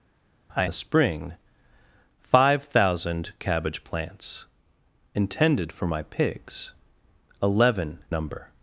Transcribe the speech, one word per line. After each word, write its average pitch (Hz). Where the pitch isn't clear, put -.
I 104
the 92
spring 85
five 135
thousand 87
cabbage 80
plants, -
intended 104
for -
my 78
pigs, -
eleven 101
number. 80